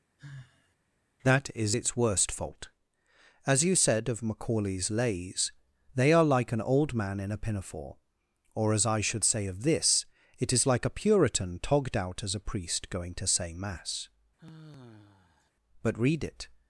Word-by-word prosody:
That 130 +1 +3
is 110 -1 0
its 120 0 0
worst 110 -7 +3
fault. - - -9 0.8
As 135 +4 +4
you 185 +1 +3
said 110 -7 +4
of 120 -2 -4
Macaulay's 105 -4 -3
Lays, 105 -5 -2 0.4
They 135 +5 +5
are 165 -1 +7
like 125 -5 +1
an 115 - -1
old 135 +1 +1
man 100 -3 -4
in 100 +1 -6
a - - -5
pinafore; 95 - -9 0.6
or 110 0 0
as 110 +1 +3
I 110 -1 0
should 105 0 0
say 105 -4 +3
of 95 +3 -9
this, 160 +1 +4 0.3
It - - -1
is 125 +2 +5
like 125 -3 +2
a - - -1
Puritan 125 - +1
togged 140 +2 0
out 90 +2 -6
as 100 0 -2
a 105 - -10
Priest 85 -7 -5
going 90 0 -8
to 95 - -9
say 90 -2 +2
mass. 95 0 -7 1.7
But 110 -1 -2
read 140 +6 +1
it. - - -12
110 Hz, 160 wpm, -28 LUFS, 95-130 Hz, 1.7 s, are